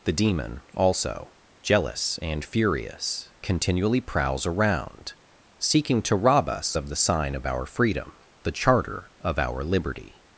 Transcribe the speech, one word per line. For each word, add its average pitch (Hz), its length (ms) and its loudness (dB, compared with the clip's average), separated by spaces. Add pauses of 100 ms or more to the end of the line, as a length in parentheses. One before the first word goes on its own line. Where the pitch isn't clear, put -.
The 90 100 0
demon 78 480 0 (140)
also, - 580 0 (280)
jealous 78 600 0
and 78 200 -4
furious, 78 840 -2 (140)
continually 98 580 0
prowls 67 460 -2
around, 104 680 -2 (460)
seeking 143 440 2
to - 120 2
rob 107 340 4
us - 260 -4
of 73 140 -4
the 71 80 -6
sign 73 400 0
of 65 100 -8
our 64 200 -2
freedom, - 480 0 (300)
the 85 100 -2
charter - 680 2
of 78 180 0
our 64 260 -2
liberty." 80 580 -2 (160)